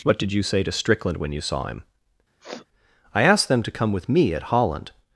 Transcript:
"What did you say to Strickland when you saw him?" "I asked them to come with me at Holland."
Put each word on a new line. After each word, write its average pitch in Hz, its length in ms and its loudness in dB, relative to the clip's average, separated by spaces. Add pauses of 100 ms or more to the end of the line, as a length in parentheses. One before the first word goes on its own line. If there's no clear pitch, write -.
"What 107 160 2
did 101 140 -2
you 101 100 0
say 98 200 0
to 92 80 -2
Strickland 95 460 0
when 73 140 -6
you 73 100 -6
saw 67 260 -6
him?" - 180 -10 (1300)
"I 104 80 2
asked 190 260 4
them 123 140 2
to 104 100 -6
come 110 200 0
with 95 160 -4
me 127 260 4
at 76 100 -4
Holland." 113 480 -2 (240)